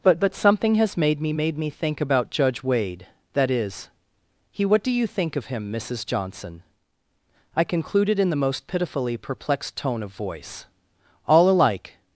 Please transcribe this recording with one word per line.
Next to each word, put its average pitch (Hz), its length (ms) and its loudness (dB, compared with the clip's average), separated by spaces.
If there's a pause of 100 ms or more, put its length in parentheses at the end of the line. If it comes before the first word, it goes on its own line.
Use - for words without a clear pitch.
But 175 160 6
but 190 140 0
something 214 420 2
has 220 220 0
made 151 240 2
me 156 100 -2
made 156 280 -2
me 156 100 -2
think 151 320 -4
about 135 300 2
Judge 131 320 0
Wade 104 440 -2 (260)
that 131 180 2
is 113 380 -4 (600)
he - 160 -2
what 208 180 2
do 254 80 -2
you 240 140 0
think 170 300 -4
of 135 100 -4
him, 107 240 -6
Missus 113 360 -6
Johnson?" 95 580 -6 (920)
I 165 80 2
concluded 190 560 0
in 185 120 2
the 143 120 0
most 135 220 -2
pitifully 139 500 -2
perplexed - 600 -6
tone 120 260 -4
of 101 100 -8
voice. 90 540 -10 (600)
"All 165 200 6
alike 151 520 2 (160)